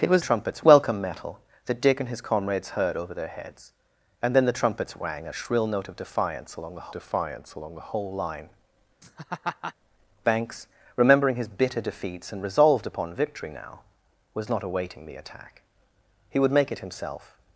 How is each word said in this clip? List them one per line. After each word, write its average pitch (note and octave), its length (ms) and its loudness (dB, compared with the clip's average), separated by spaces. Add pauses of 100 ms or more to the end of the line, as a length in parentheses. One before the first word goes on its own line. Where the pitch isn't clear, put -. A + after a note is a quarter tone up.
It E3 80 2
was F3+ 140 4
trumpets - 420 -2
welcome C#3 380 8
metal F2 400 -8 (240)
that A#2+ 160 -2
Dick C3+ 180 4
and B2+ 80 -4
his A#2 140 -8
comrades G2 480 0
heard F2+ 260 -2
over F2 180 -6
their E2+ 140 -6
heads, - 460 -14 (480)
and B2 120 0
then C3 120 6
the B2 80 2
trumpets - 420 -2
rang D#2+ 320 -6
a D2+ 60 -8
shrill A#2 340 0
note G2+ 220 -4
of G2 80 -16
defiance E2 580 -4
along E2 200 -10
the - 200 -14
defiance E2 600 -6
along D#2 220 -10
the D#2 220 -10
whole G2+ 180 -6
line. D#2+ 360 -6 (1800)
Banks, A2+ 400 0 (320)
remembering C3+ 380 6
his A#2 120 -4
bitter B2 320 0
defeats F#2+ 500 -8
and G2 120 -6
resolved C3 440 6
upon F2 280 -4
victory G#2 360 -4
now, A#1 340 -14 (500)
was G#2+ 160 -6
not A2+ 120 0
awaiting F2+ 440 -4
the C#2+ 100 -12
attack. - 460 -16 (680)
He - 100 0
would C3+ 140 6
make C#3+ 180 4
it G#2+ 100 -4
himself. - 600 -10 (160)